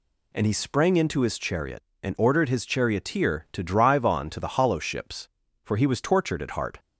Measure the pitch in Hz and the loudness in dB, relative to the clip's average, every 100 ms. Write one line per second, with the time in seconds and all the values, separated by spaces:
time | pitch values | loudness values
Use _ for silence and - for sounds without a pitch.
0 | _ _ _ - 107 104 - 139 170 180 | _ _ _ -2 0 0 -2 2 4 4
1 | 156 143 117 - - 87 69 64 _ _ | 2 2 0 -2 -4 -4 -4 -10 _ _
2 | 95 - 120 147 143 127 - 135 123 101 | -6 2 2 4 2 -2 -2 0 2 0
3 | - 202 139 76 - - 85 101 123 143 | -2 -2 0 -2 -6 -8 -2 4 4 4
4 | 113 78 76 87 90 - 131 82 - 60 | 2 0 -4 -6 -4 0 0 0 -4 -8
5 | - - - _ _ _ - 104 139 123 | -10 -14 -16 _ _ _ -6 0 2 0
6 | - 190 - 82 67 - 62 - _ | 0 0 0 -6 -6 -6 -6 -8 _